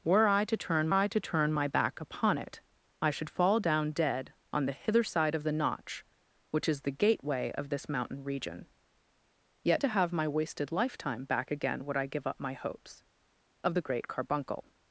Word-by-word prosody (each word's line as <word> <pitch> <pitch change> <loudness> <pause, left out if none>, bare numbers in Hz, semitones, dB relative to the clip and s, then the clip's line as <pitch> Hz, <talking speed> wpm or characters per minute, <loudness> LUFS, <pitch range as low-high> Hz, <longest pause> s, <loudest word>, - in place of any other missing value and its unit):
Were 205 +6 +6
I 200 +1 +5
to 225 +1 0
turn 160 -4 +1
I 195 +2 +5
to 215 +1 +1
turn 155 -1 +1
my 145 -1 +2
back 140 - +1
upon - - +1
it - - -9 0.4
I 155 -1 +4
should 155 +1 -5
fall 190 +5 +4
down 155 -5 +2
dead 145 -5 -1 0.2
on 150 -2 +1
the 135 - -1
hither 230 - +3
side 160 -6 +1
of 155 - -2
the 155 - +1
Notch, 155 0 -2 0.5
which 155 - 0
is 150 -3 +1
the 140 - -2
gateway 145 - +2
of 140 0 -5
this 140 -2 -3
mountain 135 -1 -3
region. 140 -1 -5 1.0
Yet - - +3
to 280 - +3
have 185 -5 +2
my 155 -2 +1
wasted 150 -1 -2
lifetime 165 - -2
back - - -1
again 145 -2 -2
would 140 -1 -3
I 135 0 +1
give 145 0 -5
up - - -3
my 135 -1 -4
hopes 135 - -9 0.6
of - - +2
the 180 - +2
Great 130 -6 -3
Carbuncle! 140 +2 -3
155 Hz, 195 wpm, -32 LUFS, 140-180 Hz, 1.0 s, Were